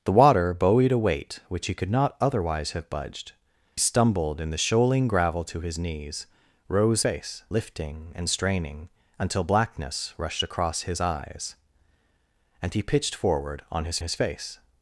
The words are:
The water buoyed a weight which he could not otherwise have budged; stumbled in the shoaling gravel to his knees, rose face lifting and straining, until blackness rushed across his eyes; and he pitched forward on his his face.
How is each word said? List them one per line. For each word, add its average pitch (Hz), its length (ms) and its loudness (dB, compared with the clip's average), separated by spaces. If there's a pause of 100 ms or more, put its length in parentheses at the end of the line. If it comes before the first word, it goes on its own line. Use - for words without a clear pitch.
The - 80 0
water 98 440 8
buoyed 117 360 6
a 127 60 2
weight 98 500 0
which 90 200 -6
he 95 80 -4
could 92 160 -4
not 135 280 0
otherwise 85 520 -2
have 82 180 -10
budged; - 440 -10 (420)
stumbled 90 640 2
in 80 80 -4
the 80 80 -4
shoaling 127 520 2
gravel 85 360 2
to 82 160 -8
his 82 180 -6
knees, 76 480 -8 (440)
rose 107 340 2
face - 540 -4
lifting 80 640 -6
and 87 160 -4
straining, 80 580 -2 (300)
until 95 260 -2
blackness 95 720 -2
rushed 82 260 -6
across 85 460 -4
his 87 100 -4
eyes; - 580 -4 (1040)
and 92 100 -4
he 107 100 -2
pitched - 320 0
forward 73 560 -2
on 80 140 -4
his 82 160 -6
his 85 140 -6
face. - 460 -6 (220)